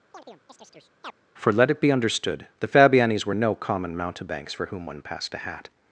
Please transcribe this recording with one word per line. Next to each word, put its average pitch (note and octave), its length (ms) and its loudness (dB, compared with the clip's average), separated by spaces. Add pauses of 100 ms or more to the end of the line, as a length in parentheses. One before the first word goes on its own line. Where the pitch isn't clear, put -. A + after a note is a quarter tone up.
(1400)
For - 160 2
let B2 180 4
it D3 100 -2
be C#3+ 120 4
understood G#2+ 540 -2 (140)
the A2 60 -4
Fabianis B2 600 6
were G2 80 -2
no G#2+ 220 0
common F2+ 400 -6
mountebanks F2 580 -8
for F2 140 -6
whom F2 200 -12
one D2 160 -14
passed - 320 -12
a - 60 -10
hat. E2+ 300 -12 (220)